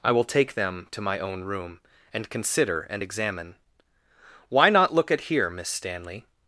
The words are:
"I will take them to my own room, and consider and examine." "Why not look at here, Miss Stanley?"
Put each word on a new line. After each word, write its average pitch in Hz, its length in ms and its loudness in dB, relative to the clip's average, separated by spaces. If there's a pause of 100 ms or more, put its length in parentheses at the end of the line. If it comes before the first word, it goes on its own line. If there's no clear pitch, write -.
"I 120 80 2
will 120 120 4
take 139 300 2
them 92 380 -4
to - 100 -10
my 98 180 -2
own 95 240 -6
room, 92 360 -8 (340)
and 113 160 -6
consider 107 520 0
and 101 220 -8
examine." 92 540 -6 (960)
"Why 147 200 6
not 185 260 4
look 160 160 2
at 151 100 2
here, 120 280 0
Miss 87 200 -8
Stanley?" 90 560 -8 (220)